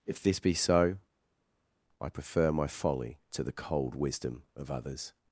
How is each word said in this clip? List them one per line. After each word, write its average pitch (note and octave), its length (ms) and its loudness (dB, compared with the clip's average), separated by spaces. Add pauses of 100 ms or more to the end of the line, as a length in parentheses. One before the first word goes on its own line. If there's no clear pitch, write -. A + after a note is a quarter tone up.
If - 180 -6
this F#2+ 160 2
be F#2 160 2
so, F2 420 4 (1040)
I C#2+ 80 -6
prefer - 420 2
my D2+ 160 0
folly C2 520 -2 (120)
to C#2 120 -6
the B1 100 -4
cold C2+ 420 -2
wisdom C2 480 -4 (120)
of C#2 160 -12
others. C2+ 420 -8 (180)